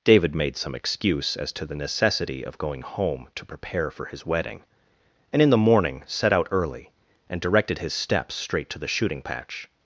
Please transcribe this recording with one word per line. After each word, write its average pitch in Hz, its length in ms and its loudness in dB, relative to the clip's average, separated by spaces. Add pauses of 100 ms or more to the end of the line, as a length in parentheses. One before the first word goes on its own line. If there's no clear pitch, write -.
David 85 300 8
made 76 240 -2
some 69 160 -8
excuse 71 640 -2
as - 160 -6
to - 140 -10
the 73 100 -10
necessity 73 680 -2
of - 140 -12
going 71 240 -6
home 76 540 -4
to - 100 -12
prepare 78 460 -6
for - 140 -12
his - 200 -14
wedding, 82 360 -4 (680)
and 147 120 4
in 147 80 6
the 123 60 8
morning 104 500 4
set - 260 0
out 87 160 2
early, 73 400 -2 (400)
and 87 100 -4
directed 90 380 2
his 80 160 -6
steps - 400 -2
straight - 380 -4
to - 80 -10
the 73 80 -6
shooting 78 340 -2
patch. - 480 -10 (160)